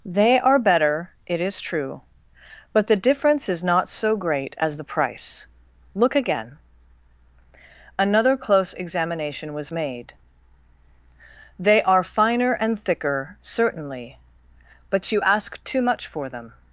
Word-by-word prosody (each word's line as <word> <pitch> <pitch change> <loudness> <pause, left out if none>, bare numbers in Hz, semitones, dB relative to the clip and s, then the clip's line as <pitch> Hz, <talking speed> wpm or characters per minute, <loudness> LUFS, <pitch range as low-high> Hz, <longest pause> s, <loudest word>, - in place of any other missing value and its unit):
"They 215 +6 +3
are 265 +2 +5
better, 170 - +2 0.2
it 175 -1 -3
is 190 +3 -3
true. 150 -6 -6 0.7
But 215 -1 +2
the 220 - +5
difference 280 +7 +2
is 180 -3 -2
not 180 +1 +2
so 220 0 +3
great 150 -8 -4
as 155 -2 -2
the 155 - -10
price." - - -1 0.5
"Look 240 +8 +1
again." 140 - -2 1.4
Another 215 +7 +3
close 200 -8 +1
examination 165 -4 -5
was 150 0 -4
made. 145 -8 -7 1.5
"They 210 +3 +5
are 185 -1 +4
finer 235 +5 +1
and 220 -1 -2
thicker 160 -2 -3
certainly. 145 - +1 0.7
But 195 +2 +1
you 210 - +1
ask 200 +1 +1
too 260 - -1
much 245 -1 -1
for 145 -4 -8
them." 120 -3 -14
185 Hz, 130 wpm, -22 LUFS, 155-220 Hz, 1.5 s, are